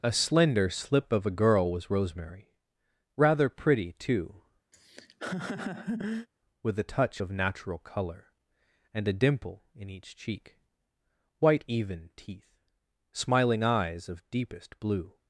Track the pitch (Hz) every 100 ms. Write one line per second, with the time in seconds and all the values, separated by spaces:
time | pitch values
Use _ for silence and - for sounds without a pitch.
0 | 120 - - 160 165 110 95 - - 139
1 | - 107 101 90 110 104 87 87 - 98
2 | 95 82 82 92 - _ _ _ _ _
3 | _ - 151 156 135 - - 131 87 -
4 | - 113 82 - _ _ _ _ _ -
5 | - _ - 185 - 202 - 175 - 220
6 | 202 226 233 _ _ _ 110 101 - -
7 | 123 - 95 95 95 - - 85 - -
8 | 90 82 _ _ _ _ _ _ _ 110
9 | 104 98 135 143 87 92 _ - 98 95
10 | - - - 104 - _ _ _ _ _
11 | _ _ _ _ 156 151 - 117 101 87
12 | 82 - - 92 _ _ _ _ _ _
13 | _ - - 127 123 110 113 117 85 85
14 | - 87 _ 120 123 - - - 107 101
15 | 85 _